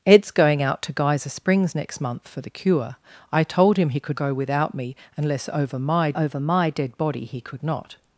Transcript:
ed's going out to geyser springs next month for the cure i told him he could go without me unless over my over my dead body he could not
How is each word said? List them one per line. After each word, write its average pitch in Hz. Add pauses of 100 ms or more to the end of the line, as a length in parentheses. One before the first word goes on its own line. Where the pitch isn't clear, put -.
ed's 202
going 147
out 139
to -
geyser 143
springs 185
next -
month 127
for -
the -
cure 131 (360)
i 156
told 190
him 175
he 131
could 139
go 139
without 139
me 131 (220)
unless 147
over 139
my 151
over 147
my 165
dead 135
body 135
he 120
could -
not 147 (200)